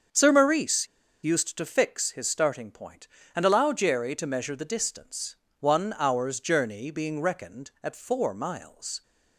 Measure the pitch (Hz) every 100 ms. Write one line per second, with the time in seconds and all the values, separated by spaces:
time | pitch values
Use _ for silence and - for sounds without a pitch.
0 | _ - 285 285 277 311 - - - _
1 | _ _ 151 165 - - 156 - 214 -
2 | - - 120 - 151 127 110 - 90 -
3 | - - - - 185 208 294 240 190 123
4 | 120 147 151 131 123 139 151 226 - -
5 | - - - - _ _ 143 156 202 -
6 | 143 123 131 131 - 160 117 104 135 151
7 | 156 151 175 175 - 117 139 _ 151 -
8 | - 254 160 98 156 151 78 - - -
9 | _ _ _